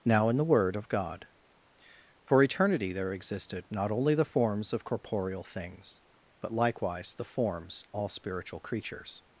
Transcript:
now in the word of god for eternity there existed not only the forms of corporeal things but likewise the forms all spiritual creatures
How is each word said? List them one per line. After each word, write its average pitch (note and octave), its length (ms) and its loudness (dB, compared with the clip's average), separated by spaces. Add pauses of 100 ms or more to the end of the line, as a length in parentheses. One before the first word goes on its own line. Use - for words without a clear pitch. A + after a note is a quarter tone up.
now A2 260 6
in A#2+ 80 2
the D3+ 60 2
word G#2+ 320 4
of G#2 120 -6
god F2 400 -4 (920)
for C3+ 200 6
eternity C3+ 520 2
there F#2+ 180 -2
existed F#2+ 580 -4
not G#2 220 0
only C3+ 240 2
the D3+ 100 2
forms G#2+ 480 0
of A#2 100 -4
corporeal F#2+ 600 -4
things F2+ 580 -10 (380)
but - 140 -6
likewise A2 600 -2
the - 120 -8
forms E2+ 680 -4
all G#2 160 -2
spiritual F#2 520 -6
creatures - 640 -8 (160)